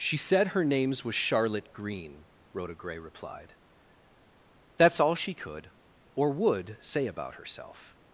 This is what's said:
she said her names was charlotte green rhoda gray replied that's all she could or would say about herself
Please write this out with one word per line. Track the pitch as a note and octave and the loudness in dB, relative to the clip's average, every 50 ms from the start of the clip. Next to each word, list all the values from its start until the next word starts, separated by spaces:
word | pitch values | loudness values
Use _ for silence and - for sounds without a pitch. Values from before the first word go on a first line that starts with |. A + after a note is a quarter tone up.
she | - - D#3 | -2 -2 -2
said | D3 - - F#3+ F#3 G#3 | 0 2 4 4 4 4
her | F#3 - G3 E3 | 4 2 2 2
names | C#3+ C#3 C3+ C3 C3+ C3+ B2 - | 4 4 2 2 0 0 -2 -4
was | A#2+ | -4
charlotte | A2 - - - - A2+ A2+ A2+ G#2+ G#2 - - - | -2 -2 0 2 2 4 4 2 0 -2 -6 -8 -14
green | - G#2 G#2 G#2 F#2 E2 D2+ C#2+ D2+ D2+ _ _ _ - _ - | -8 -6 -6 -6 -6 -10 -12 -16 -20 -20 _ _ _ -20 _ -8
rhoda | G2 F2+ E2+ E2 | -8 -6 -6 -10
gray | D#2 - F2+ E2 E2 | -10 -10 -10 -10 -10
replied | E2 D#2+ _ - - D#2 D#2 D2+ D#2+ D#2+ - _ _ _ _ _ _ _ - _ _ _ - _ _ _ _ _ _ _ _ _ _ _ - - | -12 -14 _ -14 -14 -12 -12 -14 -16 -20 -20 _ _ _ _ _ _ _ -20 _ _ _ -20 _ _ _ _ _ _ _ _ _ _ _ 4 6
that's | E3+ E3+ - - | 6 6 8 6
all | D3+ D3+ E3+ | 2 2 2
she | E3 - - F3 | 0 -4 -8 -8
could | - - - D2+ D#2 - - - _ _ _ _ _ _ - _ | -10 -10 -10 -12 -12 -14 -16 -20 _ _ _ _ _ _ -8 _
or | C3+ C#3+ D3 | 0 2 2
would | C#3 D3+ A3 G#3+ B2 F#2+ F2+ G2 A2 - | 2 2 2 2 2 2 -4 -10 -14 -14
say | - - - D3+ C3+ | -12 -4 -2 -2 -2
about | G#2+ E2 D#2+ C#2 C2 - | -2 -4 -6 -10 -10 -10
herself | - - - - - - - - - - - - _ _ _ | -14 -14 -14 -12 -12 -14 -16 -16 -20 -20 -20 -20 _ _ _